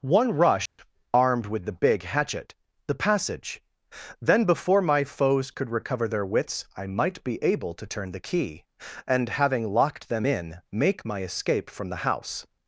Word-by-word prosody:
One 200 Hz, -, +4 dB
rush, 170 Hz, +3 st, +3 dB, 0.3 s
armed 125 Hz, -2 st, +4 dB
with 105 Hz, -3 st, -5 dB
the 105 Hz, -5 st, -6 dB
big -, -, +3 dB
hatchet, -, -, -3 dB, 0.3 s
the -, -, 0 dB
passage; 210 Hz, 0 st, -1 dB, 0.6 s
then 230 Hz, -, +5 dB
before 185 Hz, +2 st, +4 dB
my 145 Hz, -5 st, +3 dB
foes 135 Hz, 0 st, +1 dB
could 135 Hz, -4 st, -5 dB
recover 115 Hz, +1 st, -2 dB
their 105 Hz, -3 st, -2 dB
wits 95 Hz, -, -1 dB
I 95 Hz, +1 st, -7 dB
might 120 Hz, -, -1 dB
be 125 Hz, -3 st, -3 dB
able 85 Hz, -, 0 dB
to 110 Hz, -, -11 dB
turn 100 Hz, -2 st, -6 dB
the 95 Hz, 0 st, -10 dB
key, 125 Hz, -, -3 dB, 0.4 s
and, 125 Hz, -2 st, +1 dB
having 130 Hz, -6 st, +1 dB
locked 120 Hz, +8 st, +1 dB
them 115 Hz, +2 st, 0 dB
in, 85 Hz, -, -2 dB
make 150 Hz, -, +1 dB
my 105 Hz, -4 st, -4 dB
escape 90 Hz, -, -1 dB
from -, -, -8 dB
the -, -, -5 dB
house. -, -, -2 dB
125 Hz, 170 wpm, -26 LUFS, 105-145 Hz, 0.6 s, then